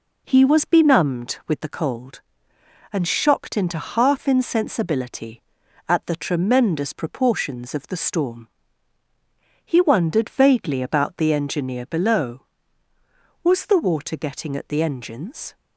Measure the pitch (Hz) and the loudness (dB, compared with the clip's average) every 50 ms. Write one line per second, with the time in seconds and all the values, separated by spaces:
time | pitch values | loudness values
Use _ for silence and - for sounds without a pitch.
0 | _ _ _ _ _ - - 262 262 254 294 311 - _ - 330 311 285 277 196 | _ _ _ _ _ 4 6 6 6 6 4 2 4 _ 4 6 6 6 6 4
1 | 151 143 127 120 120 - - - _ - 156 - - - - - 170 139 120 117 | 4 2 -2 -4 -6 -10 -12 -12 _ -4 -4 -4 -4 -12 -6 -4 -4 -4 -4 -6
2 | 123 131 - - _ _ _ _ _ _ _ _ _ _ _ _ - - - 196 | -10 -16 -20 -20 _ _ _ _ _ _ _ _ _ _ _ _ -18 -6 -4 -4
3 | 175 - - - - 302 277 - - - - 220 185 170 - 156 - - - 233 | -2 -2 -4 0 2 2 2 2 -2 -6 -2 -2 -2 -2 -2 -6 -8 -4 0 2
4 | 247 277 285 - - 277 262 254 247 - - 226 220 - - - 208 170 156 131 | 2 2 2 2 0 2 2 2 0 0 -2 -4 -4 -2 -4 -6 -2 -2 -2 -2
5 | 123 120 - - 117 113 113 _ _ _ _ _ _ _ _ _ _ - 175 170 | -2 -6 -10 -12 -12 -12 -14 _ _ _ _ _ _ _ _ _ _ -2 -2 0
6 | _ - 165 - - - 185 165 180 202 247 262 247 208 165 143 143 - - - | _ -4 -6 -6 -2 -2 0 0 2 2 2 2 2 2 0 -2 -4 -8 -6 -8
7 | - 151 - - 254 254 147 - - - 127 120 123 - - 143 - - 190 - | -8 -8 -4 0 0 0 0 0 -4 -6 -8 -10 -10 -6 -8 -8 -6 -6 -8 -6
8 | - - - 175 143 123 117 117 113 _ _ _ _ _ _ _ _ _ _ _ | -6 -4 -2 -2 -4 -4 -6 -12 -18 _ _ _ _ _ _ _ _ _ _ _
9 | _ _ _ _ _ _ _ _ _ _ _ _ _ _ - 339 359 330 247 185 | _ _ _ _ _ _ _ _ _ _ _ _ _ _ 2 2 4 4 4 4
10 | 170 160 - 214 220 - _ - 269 277 269 240 - - 139 131 127 127 - 147 | 2 2 0 0 -2 -2 _ 4 4 4 4 2 0 -4 -2 -2 -2 0 0 0
11 | 143 151 - - 160 156 151 147 143 139 - 156 131 131 127 123 123 _ - 165 | 0 -2 -2 -2 0 2 2 0 -2 -2 -4 -4 -4 -4 -6 -8 -8 _ -4 -2
12 | 185 220 233 185 139 120 120 127 _ _ _ _ _ _ _ _ _ _ _ _ | 0 2 2 0 0 -4 -8 -14 _ _ _ _ _ _ _ _ _ _ _ _
13 | _ _ _ _ _ _ _ _ _ 339 370 - - - 415 339 269 190 165 147 | _ _ _ _ _ _ _ _ _ 0 0 0 0 0 0 2 2 0 -2 -2
14 | - - 165 143 - 139 - - - 147 139 139 - _ 147 151 160 156 139 123 | -4 -8 -8 -6 -6 -8 -8 -8 -8 -6 -8 -8 -6 _ -2 -2 -2 -2 -4 -6
15 | 117 - 113 120 156 226 - - - - _ _ _ _ _ | -10 -12 -10 -10 -10 -10 -10 -14 -16 -16 _ _ _ _ _